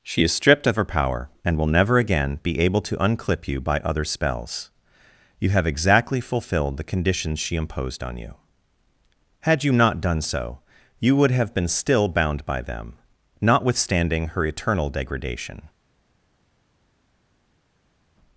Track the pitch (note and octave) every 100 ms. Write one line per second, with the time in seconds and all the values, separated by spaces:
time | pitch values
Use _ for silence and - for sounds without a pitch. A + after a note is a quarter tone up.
0 | - - D#2+ - C#3+ C#3+ B2+ G#2+ G2 E2
1 | C2 B1 B1+ _ F2+ D#2 D#2 D#2+ G2+ B2
2 | G#2 E2 C#2 C#2 F2 D2 F2+ G2+ - -
3 | G2+ A2+ - E2 - C2+ C2+ D2 D#2+ D2+
4 | D2+ - D2 A#1+ A#1 - - _ _ _
5 | _ _ _ _ G2 G2 E2 D2 F2+ G#2+
6 | - C3 - B2 - E2 C#2+ C#2 D#2 F#2
7 | F2+ F2+ D#2+ D#2 - E2+ D#2 - C2 -
8 | B1+ A#1+ A1 - _ _ _ _ _ _
9 | _ _ _ _ - D#3 C#3+ B2 A2+ E2+
10 | F2 D#2+ - C#2 A#1 B1+ _ _ _ _
11 | A#2 C#3 C#3 B2+ A2 F#2+ F2 - - B2+
12 | G2+ E2+ D#2 C#2+ - C2 A1+ A1+ A1+ -
13 | _ _ _ _ G#2+ B2 B2+ A#2+ - F2+
14 | E2+ D#2+ D#2+ - D#2 - - G2 D2 C2+
15 | C2+ C#2 C2 A#1+ - - - _ _ _
16 | _ _ _ _ _ _ _ _ _ _
17 | _ _ _ _ _ _ _ _ _ _
18 | _ _ _